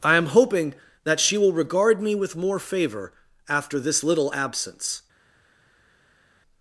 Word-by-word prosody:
I 155 +2 +6
am 170 0 +3
hoping 195 - +3 0.3
that 155 0 +1
she 155 +6 +4
will 200 -2 +4
regard 185 +7 +2
me 210 0 -1
with 195 -3 -4
more 190 +3 -3
favor 145 - -5 0.3
after 145 0 -2
this 155 +2 0
little 155 -2 0
absence." 135 -3 -4
165 Hz, 135 wpm, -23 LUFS, 145-195 Hz, 0.3 s, I